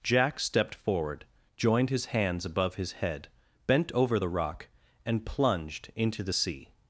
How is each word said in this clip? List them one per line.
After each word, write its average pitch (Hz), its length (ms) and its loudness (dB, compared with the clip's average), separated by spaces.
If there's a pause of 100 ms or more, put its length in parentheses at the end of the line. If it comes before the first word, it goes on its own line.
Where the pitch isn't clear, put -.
Jack 127 360 2
stepped - 360 0
forward, 78 500 -2 (320)
joined 120 320 4
his 127 160 -2
hands 90 400 0
above 92 300 0
his 92 180 -4
head, 80 340 -4 (400)
bent 147 260 2
over 120 260 2
the 95 120 0
rock, 82 400 -2 (360)
and 113 200 -2
plunged 92 680 -2
into 113 280 0
the 92 100 -2
sea. - 400 -4 (200)